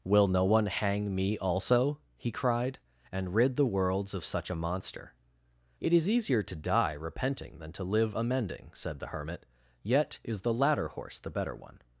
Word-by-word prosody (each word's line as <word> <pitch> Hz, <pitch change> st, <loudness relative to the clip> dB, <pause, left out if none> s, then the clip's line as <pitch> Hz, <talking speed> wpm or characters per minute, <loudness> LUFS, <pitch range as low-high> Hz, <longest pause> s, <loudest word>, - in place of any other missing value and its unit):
"Will 100 Hz, +1 st, +6 dB
no 95 Hz, 0 st, +3 dB
one 110 Hz, +2 st, +5 dB
hang 100 Hz, 0 st, 0 dB
me 95 Hz, +3 st, 0 dB
also," 120 Hz, -, +2 dB, 0.2 s
he 120 Hz, -, -3 dB
cried, 125 Hz, +2 st, 0 dB, 0.3 s
"and 95 Hz, 0 st, -4 dB
rid 125 Hz, +3 st, +4 dB
the 145 Hz, -, +4 dB
worlds 95 Hz, -2 st, 0 dB
of 90 Hz, -5 st, -4 dB
such -, -, -3 dB
a -, -, -2 dB
monster?" 85 Hz, +3 st, -4 dB, 0.7 s
"It 165 Hz, -, 0 dB
is 170 Hz, +2 st, +5 dB
easier 210 Hz, -, +3 dB
to 95 Hz, -, -6 dB
die 75 Hz, 0 st, +2 dB
repenting 80 Hz, -, -4 dB
than 80 Hz, 0 st, -10 dB
to 95 Hz, -, -5 dB
live 110 Hz, +3 st, +1 dB
amending," 120 Hz, -1 st, -2 dB
said -, -, -5 dB
the -, -, -7 dB
hermit; 80 Hz, +4 st, -7 dB, 0.4 s
"yet 135 Hz, +8 st, +2 dB
is 110 Hz, -4 st, -4 dB
the 115 Hz, +3 st, +1 dB
latter 140 Hz, +5 st, +2 dB
horse -, -, -9 dB
the -, -, -8 dB
better -, -, -3 dB
one. -, -, -18 dB
105 Hz, 185 wpm, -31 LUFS, 95-125 Hz, 0.7 s, Will